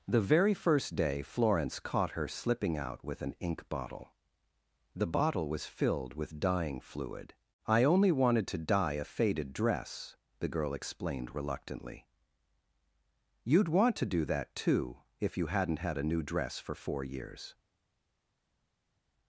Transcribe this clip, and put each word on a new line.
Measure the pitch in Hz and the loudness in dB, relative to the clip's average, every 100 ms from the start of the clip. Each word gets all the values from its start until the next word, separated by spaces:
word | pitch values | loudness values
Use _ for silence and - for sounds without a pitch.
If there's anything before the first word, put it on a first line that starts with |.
| - | 4
The | 113 | 2
very | 98 160 202 | 6 4 4
first | 202 175 143 - | 2 2 2 2
day | 80 78 71 | 0 0 0
Florence | 71 - 113 90 69 - | -4 0 4 4 0 -4
caught | - 113 90 | -4 0 0
her | - 73 | -2 -4
slipping | - 120 120 95 76 | -2 -2 0 0 0
out | 65 58 | -4 -6
with | 71 71 | -8 -4
an | 71 - | -6 -4
ink | 87 80 - | -4 -4 -4
bottle. | 69 64 50 - _ _ _ _ _ _ _ _ | -6 -6 -10 -14 _ _ _ _ _ _ _ _
The | 92 95 | -4 0
bottle | 82 156 98 76 | 2 2 0 -2
was | 78 - | -4 -6
filled | - 135 76 65 | -2 0 0 -4
with | 73 76 78 | -6 -6 -2
dyeing | 92 92 80 65 | 0 0 -2 -4
fluid. | - 73 64 50 50 - _ _ - | -8 -6 -6 -8 -12 -20 _ _ 0
"I | 113 | 4
only | 131 185 202 | 4 6 4
wanted | 139 127 120 104 | 4 4 4 0
to | 82 80 | -4 2
dye | 101 82 | 2 2
a | 73 | -2
faded | 76 - 113 78 71 | -4 0 0 2 -4
dress," | 69 117 78 57 - - - _ _ | 0 0 0 -4 -12 -14 -18 _ _
the | 82 | -4
girl | 82 73 | -2 -2
explained | 71 - - 87 67 62 | -4 -8 -6 -4 -4 -4
reluctantly. | 73 71 69 - 69 60 53 _ _ _ _ _ _ _ _ _ _ _ _ _ _ | -4 -4 -6 -6 -8 -8 -14 _ _ _ _ _ _ _ _ _ _ _ _ _ _
"You'd | 120 165 165 | 2 4 4
want | 165 247 - | 4 2 2
to | 107 | 0
do | 87 | 0
that | 73 73 - | 0 -2 -2
too | - - 117 64 62 _ _ | -4 2 2 0 -8 _ _
if | 101 - | -4 -2
you | 80 | 0
hadn't | 98 85 78 | 0 0 0
had | 87 73 | -2 -2
a | |
new | 76 82 | 0 0
dress | 78 82 64 - | 0 -2 -4 -8
for | - | -10
four | 73 - 71 | -8 -4 -4
years." | 67 65 55 50 - - _ _ _ _ _ _ _ _ _ _ _ _ _ _ _ _ | -4 -8 -10 -12 -16 -20 _ _ _ _ _ _ _ _ _ _ _ _ _ _ _ _